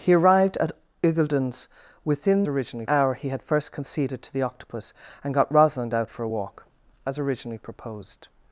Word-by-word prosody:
He 180 -2 +7
arrived 190 +2 +6
at 160 - 0 0.3
Iggulden's 150 -6 +1 0.4
within 195 +7 +2
originally 125 -5 -3
hour 140 -2 +3
he 135 +2 -6
had 135 0 -5
first 150 -1 0
conceded 140 -2 -2
to - - -7
the 135 0 -2
Octopus, 125 0 -5 0.3
and 140 -1 -3
got 135 0 +3
Rosalind 135 -6 +4
out 115 -1 0
for - - -11
a 115 - -3
walk, 110 -3 -6 0.4
as 135 +2 -3
originally 130 -5 -3
proposed. 105 -2 -12
135 Hz, 170 wpm, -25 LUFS, 125-150 Hz, 0.4 s, He